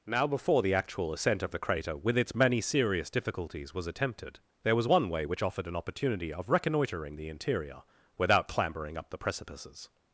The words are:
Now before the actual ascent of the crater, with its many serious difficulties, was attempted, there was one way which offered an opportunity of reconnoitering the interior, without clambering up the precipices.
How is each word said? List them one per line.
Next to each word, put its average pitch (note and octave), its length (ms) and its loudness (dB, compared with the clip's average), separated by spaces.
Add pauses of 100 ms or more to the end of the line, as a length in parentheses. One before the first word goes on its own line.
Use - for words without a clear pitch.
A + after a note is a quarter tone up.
Now B2 200 2
before C#3+ 380 4
the F#2+ 100 4
actual F#2 400 0
ascent G2+ 300 0
of F2+ 80 -4
the - 80 -6
crater, D#2+ 360 -2
with G#2 220 0
its B2 160 0
many B2 260 4
serious G2+ 520 0
difficulties, E2 640 -4
was F2+ 100 -4
attempted, E2+ 540 -6 (240)
there A2 120 4
was A#2 120 2
one C#3+ 240 4
way D#2+ 160 0
which F2 160 -2
offered F#2 240 -2
an F2 100 -6
opportunity F2 560 -2
of F2 160 -8
reconnoitering C3 680 0
the D#2 120 -8
interior, D2+ 540 -4 (340)
without F#2 320 4
clambering D#2+ 480 -2
up - 140 -10
the - 80 -8
precipices. - 720 -8 (240)